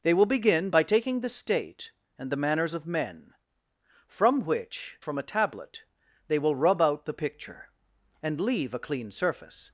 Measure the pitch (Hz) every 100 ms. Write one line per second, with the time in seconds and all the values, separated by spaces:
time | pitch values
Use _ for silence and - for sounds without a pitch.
0 | 165 175 202 262 214 165 190 165 160 220
1 | 240 254 214 - - 185 80 - - _
2 | _ - 135 139 147 156 160 165 156 165
3 | 117 82 73 _ _ _ _ _ _ _
4 | _ - 220 277 160 127 90 - - -
5 | - 143 135 214 196 107 76 - _ _
6 | _ _ _ 151 147 135 160 180 160 147
7 | - - 151 - - 85 - _ _ _
8 | _ _ 156 147 214 233 131 120 - 139
9 | 107 - 180 139 80 - -